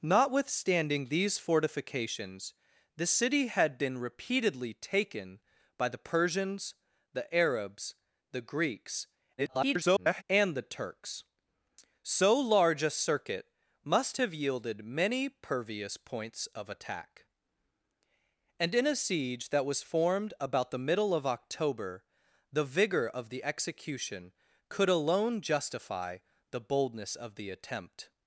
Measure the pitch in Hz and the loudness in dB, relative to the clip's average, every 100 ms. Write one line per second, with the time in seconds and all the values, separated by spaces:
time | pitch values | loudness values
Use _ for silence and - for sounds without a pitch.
0 | 151 202 269 269 - - - 175 151 147 | 6 6 6 2 0 -2 0 2 2 -2
1 | 127 156 202 - - 160 151 - - 135 | 0 0 0 -2 2 2 2 -4 -6 -4
2 | 113 - 98 95 - _ _ _ _ - | -4 -6 -8 -10 -14 _ _ _ _ -4
3 | 175 - 247 285 247 202 160 131 139 127 | 0 2 2 2 0 2 2 2 -2 0
4 | 120 - - 254 220 131 123 107 - 196 | -6 -8 -2 2 2 -2 -8 -8 -2 0
5 | 202 107 95 95 _ _ _ - 123 - | 0 -6 -10 -16 _ _ _ -4 -2 -2
6 | - 165 175 175 196 196 - - _ _ | -2 2 2 0 -4 -6 -10 -14 _ _
7 | _ 127 - 170 165 120 101 104 - - | _ -8 -2 2 2 2 -4 -10 -14 -14
8 | _ _ _ 127 117 143 160 101 - - | _ _ _ -10 -6 -2 -2 -2 -10 -10
9 | - _ _ - 143 135 269 220 175 196 | -10 _ _ -6 -4 0 0 2 4 4
10 | 180 - - 196 196 135 - - 98 - | 4 0 2 2 4 0 -6 -8 -8 -8
11 | - - _ _ _ _ _ - _ _ | -12 -12 _ _ _ _ _ -20 _ _
12 | - - 190 262 247 208 170 151 151 - | -6 4 6 6 6 6 6 4 0 0
13 | - 147 - 95 - _ _ _ - 190 | 0 0 -2 -8 -8 _ _ _ 2 2
14 | 269 - 240 160 139 127 117 104 107 139 | 2 -2 -2 0 -2 0 -4 -6 -6 0
15 | 196 254 269 _ - 127 113 104 101 - | 0 0 -4 _ -4 -4 -2 -6 -6 -8
16 | - 117 110 - - - 104 - - 92 | -8 -8 -6 -8 -10 -10 -10 -10 -8 -10
17 | - - _ _ _ _ _ _ _ _ | -10 -20 _ _ _ _ _ _ _ _
18 | _ _ _ _ _ _ 170 240 277 285 | _ _ _ _ _ _ 0 2 2 0
19 | - 175 127 123 - 143 135 139 - 160 | 0 0 0 -4 0 0 2 -2 -2 2
20 | 170 190 214 - 135 127 127 127 131 185 | 2 2 -2 -6 -2 0 0 -2 0 2
21 | 208 165 135 120 _ - 156 113 95 92 | 4 2 0 -2 _ -2 -2 0 -6 -10
22 | _ _ _ _ _ 143 139 139 214 180 | _ _ _ _ _ -2 0 2 2 2
23 | 113 127 113 127 139 - - - - 131 | 0 -4 -8 -6 -6 -4 -6 -6 -8 -8
24 | - 95 90 _ _ _ _ - 190 175 | -6 -8 -12 _ _ _ _ 2 4 4
25 | 151 190 226 226 156 143 - 120 - 95 | 4 2 2 -2 0 -2 -2 -10 -6 -6
26 | 90 92 _ _ _ 123 110 139 135 113 | -6 -8 _ _ _ -10 0 2 2 -2
27 | 101 - 120 101 101 92 - 117 90 - | -10 -8 -10 -10 -10 -10 -8 -8 -8 -18
28 | - _ | -20 _